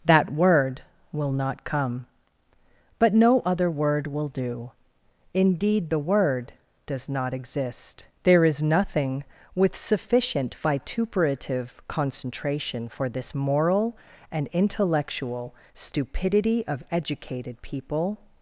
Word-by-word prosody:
That 160 -3 +7
word 145 -4 +4 0.3
will 145 -2 -2
not 135 -1 -2
come. 130 -4 -2 0.9
But 230 -2 +6
no 230 +3 +7
other 180 -1 +2
word 150 -1 0
will 150 0 -3
do. 120 -2 -6 0.6
Indeed 190 0 +2
the 160 - +1
word 150 -7 +1 0.3
does 135 -3 -5
not 130 -2 -2
exist. 130 -1 -6 0.2
There 180 -2 +8
is 155 -2 +3
nothing 155 -5 +1 0.3
with 190 0 +3
sufficient 215 - +1
vituperative 140 - -1
concentration 135 -3 -3
for 130 +2 -4
this 130 +1 -7
moral 165 +11 +2 0.4
and 155 -3 -2
intellectual 150 -10 0 0.2
stupidity 205 - 0
of 145 -3 -4
educated 130 -7 -5
people.... 155 +9 -4
150 Hz, 110 wpm, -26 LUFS, 130-180 Hz, 0.9 s, There